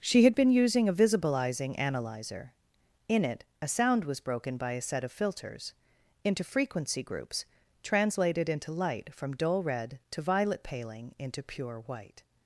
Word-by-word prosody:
She 245 -1 +8
had 255 0 +10
been 260 +1 +6
using 245 -3 +5
a - - +2
visibilizing 140 - +2
analyzer; 115 -5 -4 0.5
in 220 -1 +3
it, 120 -7 -4 0.2
a 150 - -4
sound 240 - +3
was 140 -4 -5
broken 125 0 -5
by 125 -1 -4
a 125 0 -4
set 130 0 -3
of 125 - -6
filters 205 +5 -5 0.5
into 195 -2 +1
frequency 175 - -1
groups, - - -6 0.4
translated 185 -6 +2
into 155 -1 -3
light 165 -3 -4
from 140 0 -7
dull 165 +7 +1
red 130 -4 -4
to 165 - -7
violet 195 +2 +1
paling 120 -3 -10
into 135 0 -8
pure 120 -5 -9
white. 115 -4 -13
150 Hz, 160 wpm, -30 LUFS, 125-200 Hz, 0.5 s, had